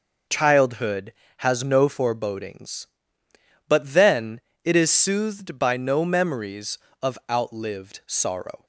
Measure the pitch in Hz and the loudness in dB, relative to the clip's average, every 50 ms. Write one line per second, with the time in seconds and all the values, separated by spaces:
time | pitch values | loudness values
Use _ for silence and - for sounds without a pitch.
0 | _ _ _ _ _ _ - - 156 147 147 143 135 123 120 - 127 107 101 98 | _ _ _ _ _ _ -4 2 4 6 6 6 4 2 0 -6 -4 -4 -4 -6
1 | 98 104 _ _ _ _ _ _ - 127 127 120 131 139 135 135 139 147 - - | -8 -12 _ _ _ _ _ _ -2 0 0 0 -2 2 4 4 4 4 2 -2
2 | 131 120 113 113 107 104 101 98 98 92 - - 113 - - - - _ _ _ | -2 -2 -2 -2 -4 -6 -6 -6 -10 -12 -14 -16 -16 -14 -14 -14 -14 _ _ _
3 | _ _ _ _ _ _ _ _ _ _ _ _ _ _ 156 151 139 139 135 175 | _ _ _ _ _ _ _ _ _ _ _ _ _ _ 0 0 0 2 4 6
4 | 202 208 151 120 113 110 110 120 _ _ _ _ _ 165 165 170 165 156 - - | 6 6 4 2 -2 -8 -12 -14 _ _ _ _ _ 2 2 2 4 4 2 0
5 | - 190 196 208 214 214 202 202 196 - 151 123 135 123 123 127 127 131 135 151 | 0 0 0 -2 -2 -4 -6 -10 -14 -16 -6 -2 0 0 0 0 -2 0 0 0
6 | 170 175 180 175 180 175 143 117 107 101 98 104 104 - - _ _ _ _ _ | 0 0 0 0 0 0 -2 -4 -6 -8 -8 -10 -10 -12 -12 _ _ _ _ _
7 | - 135 123 - _ - 120 120 120 - 117 110 110 107 104 95 95 101 - - | -6 -6 -6 -6 _ -2 -2 -2 -2 -4 -6 -8 -6 -6 -6 -6 -10 -14 -20 -20
8 | _ - - - - 104 92 92 - - - _ _ | _ -8 -6 -4 -4 -4 -4 -6 -8 -12 -16 _ _